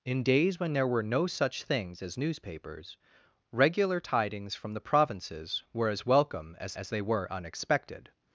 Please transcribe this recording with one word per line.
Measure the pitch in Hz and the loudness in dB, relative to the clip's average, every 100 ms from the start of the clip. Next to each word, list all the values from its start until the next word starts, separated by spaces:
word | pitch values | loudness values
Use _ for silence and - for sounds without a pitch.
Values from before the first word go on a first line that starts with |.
In | 127 131 | 0 2
days | 123 135 180 175 | 4 6 4 0
when | 170 | 0
there | 143 131 | 2 2
were | 120 | 2
no | 107 127 180 | 2 0 0
such | - 135 - | 0 -2 -2
things | - 135 90 90 | -2 -2 -2 -8
as | 92 - | -8 -4
newspapers, | 151 156 101 82 - 78 82 - _ _ _ _ _ | -4 -4 -8 -10 -10 -12 -14 -20 _ _ _ _ _
regular | 117 147 175 196 175 | 4 4 4 0 0
tidings | - 120 104 104 101 | 0 0 0 -4 -8
from | - 107 | -8 -8
the | 107 | -8
provinces | - 147 151 95 - 78 80 - _ | 2 4 4 0 -8 -10 -8 -10 _
were | 117 110 | -2 0
as | 104 120 | 0 4
welcome | 135 147 87 80 85 | 4 4 -4 -10 -10
as | 101 | -8
as | - 101 | -8 -6
they | 107 | -4
were | 101 107 90 | 0 0 0
unexpected. | 95 85 - - 147 - 80 - _ _ | -6 -8 -10 0 0 0 -16 -16 _ _